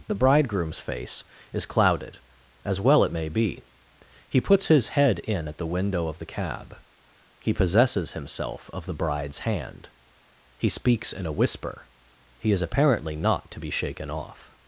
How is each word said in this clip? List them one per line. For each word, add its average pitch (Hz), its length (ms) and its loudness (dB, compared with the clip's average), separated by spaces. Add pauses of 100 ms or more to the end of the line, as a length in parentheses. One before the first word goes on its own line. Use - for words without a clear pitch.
The 104 80 -2
bridegroom's 107 640 2
face - 440 -6 (300)
is 101 120 -2
clouded, 90 540 2 (460)
as 95 160 0
well 123 220 6
it 85 80 2
may 80 180 -2
be. 98 320 -2 (640)
He 131 140 2
puts - 260 2
his 147 220 4
head 127 300 2
in 85 300 -4
at 76 100 -8
the 85 100 -4
window 90 400 0
of 80 120 -6
the 82 60 -10
cab; - 520 -8 (640)
he - 140 0
possesses 95 600 2
himself 67 600 -6
of 92 120 -8
the 90 80 -6
bride's 76 460 -4
hand; 64 500 -6 (680)
he 110 120 0
speaks - 440 0
in 95 120 -6
a 80 80 -2
whisper; - 540 -2 (500)
he 110 140 0
is 92 100 4
apparently 82 560 2
not 92 340 0
to - 80 -10
be 78 120 -6
shaken 73 400 -6
off. - 400 -8 (160)